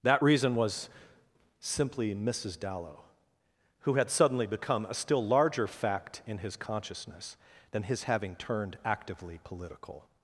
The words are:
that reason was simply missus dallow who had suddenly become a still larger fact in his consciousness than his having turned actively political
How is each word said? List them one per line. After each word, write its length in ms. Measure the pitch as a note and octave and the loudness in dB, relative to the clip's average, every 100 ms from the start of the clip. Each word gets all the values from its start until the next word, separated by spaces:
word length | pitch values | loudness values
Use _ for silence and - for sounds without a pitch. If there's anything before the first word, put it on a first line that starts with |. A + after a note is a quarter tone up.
that 200 | B2 C#3+ | 6 6
reason 360 | C#3+ D3 B2+ | 8 6 4
was 340 | A#2 A2 - - - - - _ _ _ _ | 2 0 -2 -10 -16 -20 -20 _ _ _ _
simply 540 | - - C#3 - A2 | -6 -2 -2 0 -2
missus 420 | G2+ A2 A#2+ G#2 | 0 -2 -2 -6
dallow 500 | F2 G2 F#2 E2 - - _ _ _ _ _ _ _ | -8 -8 -8 -10 -16 -20 _ _ _ _ _ _ _
who 140 | - | 2
had 160 | C3+ B2 | 2 2
suddenly 360 | - D3+ B2+ G#2 | 6 6 6 0
become 380 | G#2+ - A#2 | -2 0 0
a 100 | G#2 | 0
still 300 | A2 - C#3+ | -6 0 0
larger 420 | G#2+ C3 D#3+ C#3 G#2 | 4 4 4 2 -2
fact 540 | - A2 G2 - - - | 0 -2 -2 -6 -16 -10
in 120 | G#2 | -8
his 160 | G2 | -8
consciousness 840 | - - G#2+ - F#2 - E2+ - - - - _ | -8 -6 -6 -6 -12 -14 -14 -16 -18 -20 -20 _
than 120 | G#2+ | -4
his 200 | G2+ B2+ | -2 -4
having 320 | - A2+ G2 | 0 0 0
turned 420 | F2+ - A2 G2 - | -10 -4 -4 -4 -4
actively 560 | A2+ G#2 - F#2 F2 E2+ | -2 -2 -4 -10 -10 -12
political 680 | - F2+ F2 - - - _ _ | -12 -12 -12 -12 -14 -16 _ _